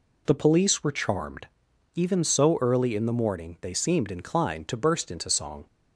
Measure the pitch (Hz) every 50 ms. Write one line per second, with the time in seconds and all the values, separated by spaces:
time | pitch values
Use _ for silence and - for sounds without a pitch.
0 | _ _ _ _ _ - 143 139 - 151 160 170 190 196 - - - 151 - -
1 | - - 104 80 76 71 69 - - - _ _ _ _ _ _ _ _ _ 170
2 | 175 180 202 180 160 - - - 143 160 165 - 127 123 123 127 127 123 110 104
3 | 113 117 117 120 113 107 98 80 82 82 85 _ - 92 90 - - 156 180 165
4 | 110 - 92 87 - - - 170 160 107 78 80 80 - - 113 - 156 165 -
5 | - - 90 80 - 92 - - - 71 73 73 73 _ _ _ _ _ _